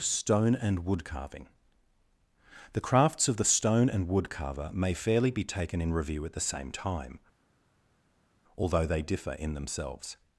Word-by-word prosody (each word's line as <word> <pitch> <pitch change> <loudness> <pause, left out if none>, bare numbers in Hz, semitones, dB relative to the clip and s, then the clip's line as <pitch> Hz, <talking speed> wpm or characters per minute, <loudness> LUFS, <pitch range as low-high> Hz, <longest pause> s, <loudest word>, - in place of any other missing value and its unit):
STONE 110 +2 +3
AND 100 -8 -2
WOOD 90 -2 -2
CARVING 70 -3 -11 1.3
The - - -2
crafts 155 +5 +5
of 130 -5 +1
the 105 - 0
stone 115 +2 +6
and 100 -9 -1
wood 95 0 0
carver 75 -2 -7
may 90 -1 -1
fairly 115 +6 +3
be 105 -5 -3
taken 90 -3 -4
in 80 0 -1
review 80 -1 -3
at 80 - -10
the - - -9
same 70 -2 -2
time, 75 -9 -6 1.4
although 80 -1 +1
they 80 -2 -1
differ - - -5
in 75 0 -6
themselves. 70 -1 -7
90 Hz, 155 wpm, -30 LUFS, 80-110 Hz, 1.4 s, stone